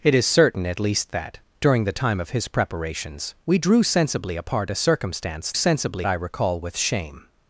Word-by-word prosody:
It 150 Hz, -4 st, +5 dB
is 125 Hz, -, +5 dB
certain 135 Hz, -, +5 dB
at 90 Hz, +2 st, -5 dB
least 105 Hz, -1 st, 0 dB
that, -, -, -7 dB, 0.2 s
during 130 Hz, -6 st, +4 dB
the 100 Hz, -, -1 dB
time 115 Hz, -4 st, -1 dB
of 85 Hz, -2 st, -7 dB
his -, -, -2 dB
preparations, 80 Hz, -2 st, -4 dB
we 180 Hz, +4 st, +3 dB
drew 215 Hz, +8 st, +5 dB
sensibly 150 Hz, -, +1 dB
apart 100 Hz, +4 st, -4 dB
a -, -, -5 dB
circumstance 95 Hz, -, -1 dB
sensibly 145 Hz, -, +1 dB
I 95 Hz, -, +2 dB
recall 90 Hz, 0 st, -3 dB
with 85 Hz, 0 st, -8 dB
shame. 75 Hz, -4 st, -2 dB
100 Hz, 185 wpm, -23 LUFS, -, 0.2 s, It